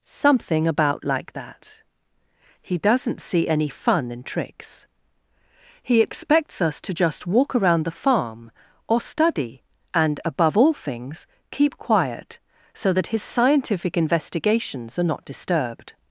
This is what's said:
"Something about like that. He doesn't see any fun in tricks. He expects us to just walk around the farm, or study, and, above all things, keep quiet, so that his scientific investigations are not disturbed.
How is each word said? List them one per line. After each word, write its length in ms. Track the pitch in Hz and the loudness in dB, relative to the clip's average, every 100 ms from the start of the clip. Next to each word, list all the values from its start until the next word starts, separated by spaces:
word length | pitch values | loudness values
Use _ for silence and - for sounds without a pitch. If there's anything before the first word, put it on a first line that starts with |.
"Something 640 | - - 285 262 - 156 165 | -20 2 4 4 2 2 2
about 360 | 156 151 - | 2 2 0
like 300 | 143 135 - | -2 -2 -4
that. 480 | 139 120 - - - _ _ _ _ _ _ _ _ | -12 -12 -16 -20 -20 _ _ _ _ _ _ _ _
He 160 | - 180 | -6 0
doesn't 440 | 202 247 240 - | 2 2 0 -4
see 260 | - 180 165 | -2 -2 2
any 220 | 156 151 | 0 0
fun 420 | - - 180 123 | -2 0 0 -2
in 120 | 120 | -8
tricks. 640 | 123 175 - - - - _ _ _ _ _ _ _ _ - _ | -6 -6 -6 -12 -18 -18 _ _ _ _ _ _ _ _ -20 _
He 180 | - 233 | 2 2
expects 600 | - - - 320 - - | 2 -2 2 2 2 -2
us 180 | 165 - | -2 -2
to 120 | - | -8
just 320 | 175 170 - | 0 0 -2
walk 300 | 175 208 285 | 0 0 2
around 280 | 240 190 170 | 0 2 2
the 80 | 156 | -2
farm, 600 | - 269 226 120 113 117 _ _ _ - | -2 0 0 0 -10 -18 _ _ _ -2
or 140 | 226 | -2
study, 640 | - - 330 165 120 127 _ _ _ | -2 0 0 0 -6 -10 _ _ _
and, 260 | 170 156 147 | 0 2 0
above 320 | - - 160 | -4 2 2
all 180 | 165 302 | 6 4
things, 540 | 302 - 120 123 156 - _ _ | 2 -6 -8 -8 -12 -14 _ _
keep 280 | - 285 - | 0 0 0
quiet, 640 | - 214 135 120 - - _ _ _ | 0 2 2 -4 -12 -20 _ _ _
so 200 | - 196 | -2 0
that 140 | 180 185 | 0 0
his 160 | 220 | -4
scientific 760 | - - 247 294 - 180 175 185 | -2 2 4 2 2 -2 -2 0
investigations 1000 | 156 170 - 170 202 226 - 131 117 - | 0 0 -2 -2 0 0 -2 -8 -8 -2
are 40 | |
not 220 | 175 147 | -2 -2
disturbed. 680 | - 135 - 170 123 117 - _ _ | -6 -10 -2 0 0 -6 -18 _ _